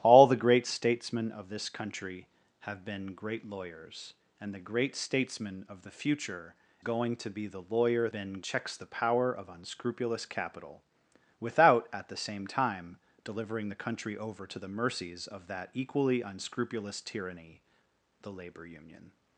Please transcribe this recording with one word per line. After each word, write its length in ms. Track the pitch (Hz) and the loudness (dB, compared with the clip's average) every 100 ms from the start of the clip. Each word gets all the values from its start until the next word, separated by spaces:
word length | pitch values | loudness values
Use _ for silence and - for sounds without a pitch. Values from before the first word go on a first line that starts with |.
All 220 | 113 123 | 12 12
the 100 | 135 | 12
great 300 | 120 117 123 | 8 6 6
statesmen 640 | - - 117 120 - 117 110 | 4 0 2 0 -2 -4 -4
of 180 | 110 92 | -6 -10
this 200 | 104 - | -8 -8
country 580 | - 107 - 95 92 - _ _ _ | -8 -8 -8 -10 -12 -16 _ _ _
have 220 | - 98 | -10 -10
been 300 | 95 101 98 | -8 -8 -8
great 340 | 90 107 113 107 | -8 -6 -6 -6
lawyers, 680 | 101 90 80 80 - - - _ _ | -8 -8 -12 -16 -16 -16 -20 _ _
and 120 | 104 | -10
the 80 | 98 | -10
great 360 | 92 113 135 | -4 0 0
statesman 680 | - - 135 127 - 104 95 - | -4 -2 0 0 -4 -8 -8 -14
of 140 | 98 | -16
the 80 | 95 | -16
future 640 | - 143 147 - 90 82 - _ _ | -4 -2 0 -2 -10 -12 -20 _ _
going 360 | - 117 120 120 | -4 0 0 -2
to 140 | 113 | -6
be 160 | 98 104 | -6 -8
the 160 | 95 90 | -8 -2
lawyer 400 | 113 120 117 113 | 2 4 4 0
been 300 | 107 98 98 | -2 -8 -8
checks 360 | - 127 - - | -4 -4 -4 -12
the 100 | 113 | -12
power 460 | - 117 120 127 | -2 2 4 2
of 160 | 120 95 | -2 -10
unscrupulous 760 | 87 92 - 123 117 120 113 - | -16 -16 -4 -4 -2 -4 -4 -4
capital, 560 | - 85 - 76 73 _ _ _ _ _ _ | -6 -6 -8 -14 -18 _ _ _ _ _ _
without 480 | 113 - 160 120 - | -2 8 8 8 2
at 140 | 101 - | -12 -10
the 100 | 95 | -10
same 300 | - 104 98 | -8 -8 -4
time 520 | - 127 95 87 92 _ _ | 0 0 -2 -10 -16 _ _
delivering 440 | - 107 104 113 104 | -8 -8 -6 -6 -6
the 80 | |
country 400 | 98 - 110 113 | -6 -6 -6 -6
over 320 | 101 110 98 95 | -6 -8 -10 -12
to 120 | 104 | -10
the 100 | 98 | -8
mercies 580 | 101 120 - 90 87 - | -2 -2 -2 -10 -12 -12
of 200 | 101 90 | -14 -10
that 240 | 92 90 | -10 -8
equally 480 | 123 131 143 135 127 | -8 -4 0 2 2
unscrupulous 800 | 101 95 - - 120 113 101 - | -2 -10 -8 -4 -4 -4 -6 -10
tyranny 600 | - 110 92 87 82 80 _ _ _ _ _ _ | -8 -8 -8 -10 -18 -20 _ _ _ _ _ _
the 120 | 104 | -14
labor 340 | 95 87 82 85 | -12 -14 -14 -16
union. 460 | 82 80 78 - _ _ | -16 -20 -20 -20 _ _